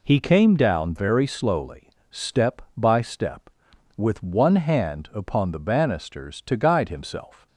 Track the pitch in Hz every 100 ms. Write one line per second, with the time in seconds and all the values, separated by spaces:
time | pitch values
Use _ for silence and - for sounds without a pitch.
0 | - 143 - 185 220 175 117 85 82 82
1 | 101 120 139 - 117 85 65 64 _ _
2 | _ - - - 117 - - - 113 117
3 | 117 - 87 64 _ _ _ _ _ -
4 | 110 101 92 95 147 190 156 151 85 76
5 | 78 107 92 117 92 78 76 127 160 90
6 | - - 71 - - 123 151 170 110 71
7 | 71 80 - _ _